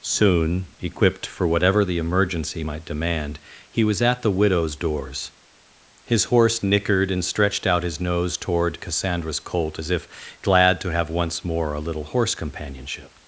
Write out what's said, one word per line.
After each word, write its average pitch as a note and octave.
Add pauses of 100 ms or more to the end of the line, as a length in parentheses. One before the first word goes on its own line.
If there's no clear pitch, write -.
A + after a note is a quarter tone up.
Soon, F2+ (120)
equipped -
for -
whatever F#2
the F2+
emergency E2+
might D#2
demand, D#2 (280)
he A2+
was G#2+
at A#2+
the A2
widow's F#2
doors. C#2+ (720)
His A2+
horse A#2
nickered G2
and F2+
stretched -
out F2
his E2+
nose F2
toward E2+
Cassandra's E2+
colt D#2+
as D#2+
if E2+ (340)
glad F#2
to F2+
have D#2+
once E2+
more E2
a D2
little D#2
horse A2+
companionship. C#2 (160)